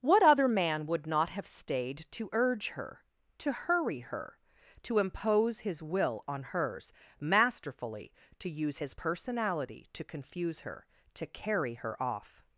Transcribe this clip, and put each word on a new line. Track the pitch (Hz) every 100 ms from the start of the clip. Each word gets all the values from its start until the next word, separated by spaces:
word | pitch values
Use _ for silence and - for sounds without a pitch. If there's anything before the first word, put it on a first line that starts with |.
What | 247 415
other | 330 277 262
man | 214 170 156 151
would | 165
not | 151 156 165
have | 190 -
stayed | - - 135 123 143 -
to | - 220
urge | 220 254 240 -
her, | - 101 - _ _ _ -
to | 294
hurry | 247 - 349 285 131
her, | 120 107 - - _ _ - -
to | - 220
impose | 190 - 220 214 226 226
his | 220 160
will | 156 185 151 110
on | - 139
hers, | 131 185 139 87 - - - _
masterfully | 147 196 247 - 143 - 117 107 - _ - -
to | 180
use | 151 151 -
his | 143
personality | - 160 175 - 240 214 170 123 113 -
to | -
confuse | 151 147 - 180 170 160
her, | - - _ _ _
to | - 160
carry | - 214 208 131 117
her | 113 107
off? | 127 104 - - _